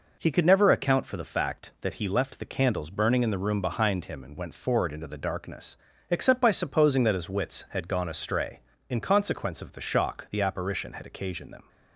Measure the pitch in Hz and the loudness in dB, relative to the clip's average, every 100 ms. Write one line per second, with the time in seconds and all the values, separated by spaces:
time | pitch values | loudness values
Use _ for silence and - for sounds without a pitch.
0 | _ _ 160 156 160 185 202 117 - 110 | _ _ 0 4 6 6 6 4 4 0
1 | - 90 - - 71 69 - _ 92 - | 0 -8 -4 -2 -2 -4 -12 _ -6 -2
2 | 101 104 135 - - - 135 90 76 98 | 0 0 0 -6 -8 0 2 2 -4 0
3 | 110 123 117 98 101 104 90 - 107 92 | 2 2 2 0 0 0 -2 0 0 0
4 | 85 73 65 73 85 - - 120 87 76 | -4 -10 -10 -8 -8 -6 0 0 0 -4
5 | 76 73 85 85 - - - - _ _ | -8 -6 -4 -4 -8 -12 -12 -14 _ _
6 | _ 175 - 254 240 185 151 - 151 131 | _ 2 2 4 4 2 0 4 4 6
7 | 117 92 82 98 87 - - 98 87 92 | 2 0 -2 -4 -2 -6 -4 -6 -2 -2
8 | 87 80 - 87 69 - _ _ _ 120 | -2 -4 -4 -2 -4 -8 _ _ _ -4
9 | - 202 202 - 95 85 71 - - 123 | 2 2 2 -2 -4 -6 -10 -10 -2 0
10 | 73 - - 104 98 92 92 98 - - | 0 -4 -6 0 0 0 -4 -4 -6 -12
11 | - - 95 85 62 - - _ _ | -14 -8 -6 -6 -10 -16 -20 _ _